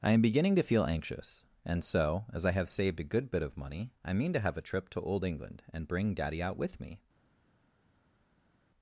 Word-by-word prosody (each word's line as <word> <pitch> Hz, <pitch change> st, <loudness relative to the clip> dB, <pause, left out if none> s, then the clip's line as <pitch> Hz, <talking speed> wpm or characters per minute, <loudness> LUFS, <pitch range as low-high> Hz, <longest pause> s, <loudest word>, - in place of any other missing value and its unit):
I 105 Hz, -, +5 dB
am 115 Hz, -, +8 dB
beginning 150 Hz, -, +5 dB
to 170 Hz, -, +6 dB
feel 110 Hz, -6 st, +4 dB
anxious, 80 Hz, 0 st, -5 dB, 0.2 s
and 85 Hz, 0 st, -2 dB
so 80 Hz, +6 st, +3 dB
as -, -, -3 dB
I 90 Hz, -, +4 dB
have 95 Hz, -1 st, 0 dB
saved 95 Hz, -4 st, +3 dB
a 75 Hz, -4 st, -7 dB
good 120 Hz, +4 st, +1 dB
bit 90 Hz, -6 st, 0 dB
of 75 Hz, -, -7 dB
money 75 Hz, -, -9 dB
I 95 Hz, -, -4 dB
mean 125 Hz, -, +1 dB
to -, -, +2 dB
have 100 Hz, -, -1 dB
a -, -, -8 dB
trip -, -, -3 dB
to -, -, -5 dB
old 100 Hz, 0 st, -2 dB
England 85 Hz, -6 st, -6 dB
and 80 Hz, -1 st, -8 dB
bring 95 Hz, +4 st, 0 dB
Daddy 80 Hz, +2 st, -3 dB
out 90 Hz, +2 st, -3 dB
with -, -, -4 dB
me." -, -, -13 dB
95 Hz, 220 wpm, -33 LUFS, 80-110 Hz, 0.2 s, am